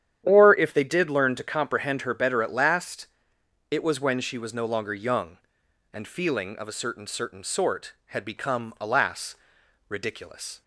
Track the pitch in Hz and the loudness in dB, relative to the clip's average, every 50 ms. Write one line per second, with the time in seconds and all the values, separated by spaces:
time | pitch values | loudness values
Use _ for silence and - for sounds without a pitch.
0 | _ _ _ _ _ 185 196 208 208 208 202 - 160 151 - 147 139 127 - 175 | _ _ _ _ _ 6 10 10 10 10 10 8 4 2 2 0 0 2 2 0
1 | 180 151 143 143 135 131 127 123 - - - 156 143 131 - 113 - 143 139 131 | 2 2 2 2 2 2 2 -2 -6 -4 -2 -2 -2 0 -2 -2 -2 -2 -4 -2
2 | - 131 117 - 127 131 127 117 110 - 101 123 139 151 170 180 - - - - | -2 -4 -2 0 0 0 2 0 -2 0 0 2 2 2 2 0 -4 -8 -14 -16
3 | - _ _ _ _ _ _ _ _ _ _ _ _ _ 143 156 - 165 151 131 | -16 _ _ _ _ _ _ _ _ _ _ _ _ _ -4 -2 0 0 -2 0
4 | 139 135 127 127 123 - - 120 113 113 110 120 117 110 117 110 104 101 104 98 | 0 0 0 0 -4 -6 -8 -8 -10 -8 -6 -4 -4 -2 -2 -2 -2 -4 -8 -6
5 | 104 123 127 113 90 82 87 _ _ _ _ _ _ _ _ _ _ _ - 107 | -2 -2 0 -2 -2 -6 -14 _ _ _ _ _ _ _ _ _ _ _ -14 -14
6 | 107 - - - 180 165 139 107 92 95 107 - 107 107 - - - 120 - - | -12 -10 -8 -4 -2 -2 -2 -2 -4 -6 -10 -12 -12 -10 -10 -8 -8 -8 -8 -8
7 | 104 - - - 120 - - 95 95 - - - 190 143 95 90 - - - _ | -12 -12 -8 -8 -8 -8 -8 -14 -10 -6 -2 0 0 0 -2 -4 -10 -18 -20 _
8 | _ _ - 120 98 110 107 - - 139 131 120 117 113 - _ 107 107 120 139 | _ _ -10 -8 -8 -8 -12 -8 -4 -4 -4 -4 -4 -8 -12 _ -6 0 2 2
9 | 117 90 - - - - - _ _ _ _ _ _ _ _ _ _ _ 104 98 | 2 0 -2 -8 -12 -12 -14 _ _ _ _ _ _ _ _ _ _ _ -10 -6
10 | 98 110 - - 90 82 - - - - - - _ | -6 -8 -8 -10 -18 -18 -16 -14 -14 -14 -14 -16 _